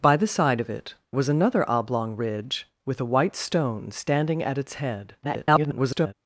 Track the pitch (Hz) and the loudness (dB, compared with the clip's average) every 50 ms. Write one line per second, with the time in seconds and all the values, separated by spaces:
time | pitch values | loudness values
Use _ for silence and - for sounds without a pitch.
0 | - 147 143 156 208 208 - - 165 139 123 117 117 - 104 113 _ - - _ | 6 6 6 6 2 0 2 2 2 2 2 0 -2 -4 -6 -10 _ -14 -20 _
1 | _ _ - 131 135 139 147 156 180 247 254 202 151 - 117 120 113 117 127 117 | _ _ -2 0 2 2 2 4 2 2 2 2 2 2 0 0 0 0 -2 -2
2 | 113 113 110 104 117 113 107 107 107 131 - - - _ _ _ _ 139 131 - | -2 -2 -4 -4 -4 -4 -4 -6 -6 -6 -8 -8 -8 _ _ _ _ -6 -4 -4
3 | 131 117 123 131 151 196 - - - - - 170 147 123 113 104 - 107 - - | -2 2 4 4 4 2 0 -6 -6 0 0 0 0 0 -2 -4 -8 -10 -12 -8
4 | - - 143 147 156 156 160 160 - 123 135 139 135 - - - 147 131 110 101 | -2 0 0 2 2 0 -2 -2 -2 -2 -2 -4 -6 -6 -8 -6 -4 -4 -4 -6
5 | 101 - - _ - 139 135 - - - 151 156 151 143 131 120 135 123 - - | -10 -14 -20 _ -6 -6 -6 -2 2 4 4 4 4 0 0 -2 -2 -2 0 0
6 | 160 98 101 _ _ | -2 -2 -2 _ _